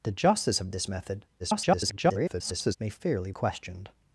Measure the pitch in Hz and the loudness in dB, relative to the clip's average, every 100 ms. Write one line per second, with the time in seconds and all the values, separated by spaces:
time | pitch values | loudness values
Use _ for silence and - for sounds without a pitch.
0 | 117 98 127 107 - 104 95 95 - 95 | -4 4 4 4 2 0 -2 -4 -4 -6
1 | - 101 - _ 90 214 - - - - | -4 -8 -8 _ -2 0 4 4 2 2
2 | 170 101 170 90 - 95 117 - 107 - | 2 2 -2 -2 -4 -2 -2 0 -4 -2
3 | 180 113 95 95 107 - - 90 98 _ | -2 0 -2 -2 -2 -2 -10 -12 -14 _
4 | _ | _